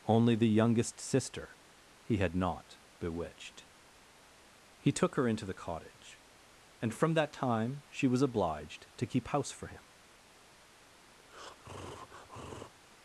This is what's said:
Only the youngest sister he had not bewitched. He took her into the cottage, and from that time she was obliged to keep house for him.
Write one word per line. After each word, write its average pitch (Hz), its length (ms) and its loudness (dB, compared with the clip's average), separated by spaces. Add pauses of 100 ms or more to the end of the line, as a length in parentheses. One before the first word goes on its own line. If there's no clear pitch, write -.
Only 117 280 6
the 113 160 4
youngest 113 500 4
sister - 580 -2 (460)
he 113 140 0
had 90 180 0
not 90 440 -2 (200)
bewitched. - 680 -8 (1120)
He 143 120 4
took - 220 0
her 131 140 2
into 110 180 0
the 95 80 -6
cottage, - 720 -12 (580)
and 113 100 -2
from 160 220 0
that 156 180 2
time 123 560 -2
she - 200 -2
was 127 160 4
obliged 85 640 -2 (100)
to - 80 -2
keep 120 220 0
house - 240 -2
for - 160 -12
him. - 160 -16 (3250)